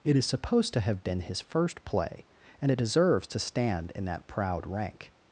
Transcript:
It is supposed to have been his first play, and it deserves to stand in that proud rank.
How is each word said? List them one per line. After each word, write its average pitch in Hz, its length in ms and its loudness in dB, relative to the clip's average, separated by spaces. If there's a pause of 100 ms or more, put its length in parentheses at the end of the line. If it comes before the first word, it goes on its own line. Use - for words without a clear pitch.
It 151 120 4
is 131 100 4
supposed - 480 0
to 123 60 2
have 98 240 0
been 90 180 -2
his 92 200 -6
first - 440 -2
play, - 400 -2 (360)
and 139 100 4
it 131 80 4
deserves 131 520 2
to 107 100 -4
stand 98 560 -2
in 98 100 -4
that 82 220 -4
proud 92 400 -4
rank. 98 460 -8 (200)